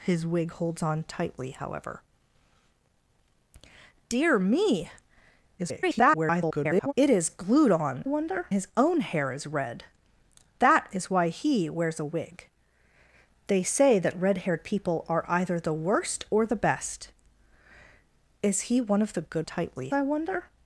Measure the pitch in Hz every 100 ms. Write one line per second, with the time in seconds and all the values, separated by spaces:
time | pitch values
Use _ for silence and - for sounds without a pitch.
0 | - 175 165 170 165 - 170 165 160 156
1 | 160 - 170 - 131 - - - - -
2 | _ _ _ _ _ _ _ _ _ _
3 | _ _ _ _ _ - - - - _
4 | _ 240 339 233 185 285 415 190 - -
5 | _ _ _ _ _ _ 180 - 370 -
6 | - 156 156 170 170 151 147 180 247 262
7 | 285 208 165 - 180 269 277 165 147 131
8 | 269 294 320 381 - 196 - - 294 349
9 | 175 156 139 131 143 151 123 117 - _
10 | _ _ _ _ _ _ 254 311 - 185
11 | - 185 170 - 302 247 156 165 165 165
12 | 147 165 123 - - _ _ _ _ _
13 | _ _ _ _ - 196 180 - 277 208
14 | 170 175 185 190 190 165 - 202 - 165
15 | - 165 - 175 180 170 165 156 165 262
16 | 370 - - 208 220 208 165 135 - -
17 | - _ _ _ _ _ _ - - -
18 | _ _ _ _ 208 196 - 240 214 208
19 | 214 - 156 165 - - 170 - 131 277
20 | 277 302 330 370 - _